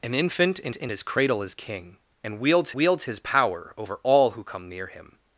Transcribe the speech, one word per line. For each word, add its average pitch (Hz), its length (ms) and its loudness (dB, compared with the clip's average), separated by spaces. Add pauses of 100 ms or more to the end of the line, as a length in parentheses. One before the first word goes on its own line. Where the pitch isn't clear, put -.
An 120 120 -4
infant 175 420 2
in - 180 -6
in 127 160 -8
his 104 140 -8
cradle 131 400 2
is 95 100 -8
king, 90 460 -12 (240)
and 107 160 -8
wields 156 340 2
wields 165 300 2
his 110 160 -8
power 101 580 0
over 101 260 -8
all 131 280 6
who 110 120 -12
come 90 240 -12
near 90 200 -10
him. - 320 -20 (180)